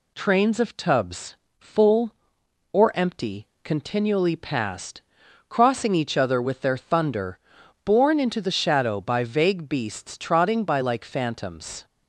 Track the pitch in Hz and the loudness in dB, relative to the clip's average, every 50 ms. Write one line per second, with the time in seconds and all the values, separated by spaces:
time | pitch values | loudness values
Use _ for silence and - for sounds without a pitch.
0 | _ _ _ - - 208 190 190 202 220 214 233 233 - - - - 175 143 120 | _ _ _ -4 0 2 4 4 4 2 2 0 -2 -4 -4 -6 0 2 2 2
1 | 98 87 85 - - - - _ _ _ _ _ _ - - - 214 208 214 226 | 2 -2 -8 -12 -14 -16 -18 _ _ _ _ _ _ -4 2 4 4 4 4 2
2 | 240 214 _ _ _ _ _ _ _ _ _ _ _ _ - 185 214 220 - - | 0 -4 _ _ _ _ _ _ _ _ _ _ _ _ 2 4 4 4 4 0
3 | 180 180 - - - 107 98 101 - _ _ _ _ - 160 151 - - - 208 | -2 -2 -2 -4 -6 -6 -6 -10 -14 _ _ _ _ -4 -4 -4 -4 -4 -4 -2
4 | 208 208 208 196 180 175 165 160 - - 151 123 110 101 92 87 - - - - | 0 0 0 0 0 0 -2 -4 -6 -4 -4 -2 -2 -4 -6 -10 -14 -16 -18 -20
5 | _ _ _ _ _ - - _ _ _ - - 233 262 269 - - 220 190 165 | _ _ _ _ _ -20 -20 _ _ _ 2 4 4 4 4 0 -2 0 2 2
6 | 147 - - 151 131 123 131 123 120 131 131 - - 135 131 123 _ _ 170 165 | 0 0 2 0 2 2 2 0 0 -2 -4 -2 -2 -2 -2 -2 _ _ 0 0
7 | 160 151 113 104 95 92 95 _ _ _ _ - - - _ _ _ - 208 233 | 0 0 -2 -4 -6 -6 -8 _ _ _ _ -20 -20 -20 _ _ _ 2 4 4
8 | 262 294 320 294 269 233 - 226 175 190 - - - 175 151 139 127 113 104 101 | 4 4 2 2 0 -2 -2 -4 -4 -4 -4 -2 0 2 2 2 2 0 -2 -2
9 | 90 - 120 120 123 117 117 151 160 190 208 175 156 131 151 135 113 107 - - | -2 -2 -2 -2 -2 -2 0 2 2 2 0 -2 -6 -4 -4 -4 -4 -6 -10 -12
10 | - - - - - - 175 165 175 185 226 226 214 170 151 135 131 127 120 113 | -16 -18 -16 -14 -4 0 2 2 2 2 0 -2 0 0 0 0 0 -2 -2 -4
11 | - - - 139 127 120 113 - - 92 85 80 - - - - - _ _ _ | -6 -6 -4 -4 -2 -2 -4 -6 -10 -12 -12 -12 -14 -14 -16 -16 -18 _ _ _
12 | _ | _